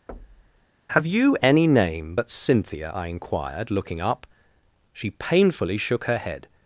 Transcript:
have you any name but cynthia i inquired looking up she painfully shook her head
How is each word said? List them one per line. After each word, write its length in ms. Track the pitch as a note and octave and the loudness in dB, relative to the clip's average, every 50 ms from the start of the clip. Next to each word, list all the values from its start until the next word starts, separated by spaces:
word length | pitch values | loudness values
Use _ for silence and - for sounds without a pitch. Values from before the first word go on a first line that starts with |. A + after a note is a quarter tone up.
| _ - - - - _ - _ _ _ _ _ _ _ _ _ _ - - | _ -16 -18 -18 -18 _ -20 _ _ _ _ _ _ _ _ _ _ -2 -2
have 120 | D#3 D#3 | -2 0
you 300 | E3 F#3 A3+ C4 C#4+ - - | 0 0 2 4 4 2 4
any 280 | - C3 C#3+ D#3+ E3 D#3+ | 4 6 6 6 6 6
name 480 | C#3+ A#2+ F#2+ E2+ D#2+ E2 D#2+ D#2 | 6 4 4 2 -2 -6 -8 -4
but 180 | F2 A#2 A2+ - | -4 -4 -2 0
cynthia 640 | - - - - C3+ A2 F2+ - - D2 D#2 D#2 | 0 0 2 4 2 2 2 -2 -8 -10 -8 -8
i 140 | - F#2+ F2 | -8 -6 -6
inquired 640 | E2+ E2+ E2+ - - - E2 C#2+ C#2 C#2 E2+ A2+ - | -6 -8 -10 -6 -6 -6 -4 -4 -6 -8 -8 -6 -4
looking 300 | G#2 G2 - - F2+ D#2+ | -4 -4 -4 -6 -8 -4
up 260 | F2 A2 B2 _ - _ _ _ _ _ _ _ _ _ _ _ _ _ | -4 -4 -4 _ -8 _ _ _ _ _ _ _ _ _ _ _ _ _
she 200 | _ - - G#2 | _ -8 -8 -8
painfully 680 | - _ - - D#3+ F3+ G3+ F#3+ - - G#2 E2+ G2 G#2+ | -8 _ -4 0 4 4 4 4 2 0 -2 -2 -2 -4
shook 280 | - - B2 A#2 - | -2 -4 -4 -4 -2
her 120 | A#2 A#2 A#2 | -2 -4 -2
head 300 | - F#2+ D2+ C2+ - _ _ _ _ | -4 -8 -10 -10 -14 _ _ _ _